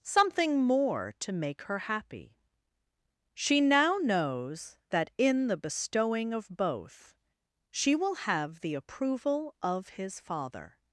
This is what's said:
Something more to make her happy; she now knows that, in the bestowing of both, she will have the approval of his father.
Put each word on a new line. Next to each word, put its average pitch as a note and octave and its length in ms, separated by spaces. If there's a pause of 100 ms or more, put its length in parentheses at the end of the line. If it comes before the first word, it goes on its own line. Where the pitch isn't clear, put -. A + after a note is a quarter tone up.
Something E4+ 600
more B3 560
to - 120
make D3+ 320
her G3+ 160
happy; F#3 580 (960)
she - 280
now C#4+ 400
knows D3+ 760 (140)
that, E3 260
in C4 300
the G3+ 100
bestowing A3+ 760
of A3 160
both, D3+ 680 (560)
she - 240
will F#4 200
have D#3+ 460
the D#3 140
approval C#4 840
of F#3 280
his F#3+ 300
father. B2 600 (140)